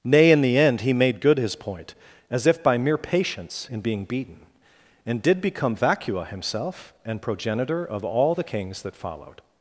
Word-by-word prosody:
Nay 150 +6 +8
in 155 -2 +7
the 125 -1 +3
end, 140 -7 +5
he 130 +3 +1
made 125 -3 +2
good 150 +1 +5
his 115 -7 -2
point, - - -12 0.4
as 125 +5 -1
if 165 0 +4
by 125 - +4
mere 145 +5 +1
patience 170 - -3
in 110 -4 -8
being 110 -3 -4
beaten; 125 +3 -8 0.6
and 115 0 -4
did 180 - +3
become 140 - -2
Vacua - - -1
himself, - - -7
and 110 -2 -7
progenitor 125 - -3
of 105 -7 -8
all 135 +8 +2
the 175 -1 -4
Kings 100 - -8
that - - -10
followed. - - -13
125 Hz, 185 wpm, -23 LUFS, 110-155 Hz, 0.6 s, Nay